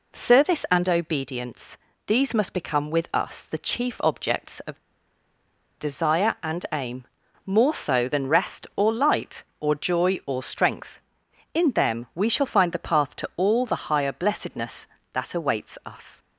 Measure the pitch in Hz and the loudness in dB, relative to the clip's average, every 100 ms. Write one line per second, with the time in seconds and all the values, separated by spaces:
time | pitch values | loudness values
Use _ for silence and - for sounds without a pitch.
0 | _ - - 247 294 339 - 180 180 170 | _ -6 4 6 6 0 2 0 2 0
1 | 165 147 135 123 123 - - - _ _ | 0 -4 -2 -6 -8 -8 -12 -12 _ _
2 | - 226 269 220 - 180 - 147 151 160 | 0 2 2 2 0 -2 -2 -2 0 -2
3 | 165 113 - - - 156 - - 247 - | 0 -2 -2 -6 -6 -6 -4 -2 -4 0
4 | - - - - - - - - _ _ | 0 0 -4 -2 -4 -6 -8 -12 _ _
5 | _ _ _ _ _ _ _ _ 147 139 | _ _ _ _ _ _ _ _ -6 0
6 | 160 165 214 - 160 165 - 151 127 123 | 0 2 2 -2 -6 -6 -4 -6 -6 -8
7 | 120 _ _ _ - 196 269 - - 127 | -12 _ _ _ 0 4 4 2 0 2
8 | 123 143 135 160 - - - - 208 226 | 2 0 2 2 2 -6 -6 0 0 2
9 | 285 139 - - - _ 151 151 - 175 | 2 2 -2 -10 -12 _ -2 0 0 2
10 | 180 190 - 131 - - 170 107 - - | 2 0 -2 -4 -4 0 0 0 -12 -20
11 | _ _ _ _ _ 311 349 185 131 117 | _ _ _ _ _ 0 2 2 0 -2
12 | 120 160 220 - 277 214 175 - - 156 | -6 -2 0 0 2 2 2 0 0 2
13 | 143 - - - 190 233 247 - - 151 | 2 -4 -8 0 2 2 0 -4 0 0
14 | 139 131 190 202 - 123 117 - - _ | 0 0 -2 0 -6 -6 -6 -6 -10 _
15 | _ 127 - 175 143 110 - - - 107 | _ -6 -4 -2 0 -2 -4 -10 -12 -10
16 | - - _ | -10 -10 _